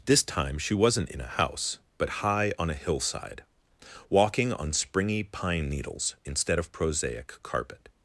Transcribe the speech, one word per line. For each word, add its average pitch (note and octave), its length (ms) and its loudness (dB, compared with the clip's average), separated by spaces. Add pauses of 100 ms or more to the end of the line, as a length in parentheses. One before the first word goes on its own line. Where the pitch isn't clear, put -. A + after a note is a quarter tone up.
This C#3 180 6
time C#2 340 -2
she - 160 -2
wasn't G#2+ 360 4
in C#2 120 -10
a C2 60 -8
house, - 520 -2 (200)
but - 260 -2
high G#2 320 2
on E2 140 -2
a D#2 40 -4
hillside, - 680 -4 (640)
walking G#2+ 440 6
on D#2 200 -4
springy G#2 520 0
pine E2+ 440 -2
needles - 460 -6 (100)
instead E2 360 0
of E2 120 -4
prosaic C#2 720 -4
carpet. - 460 -6 (160)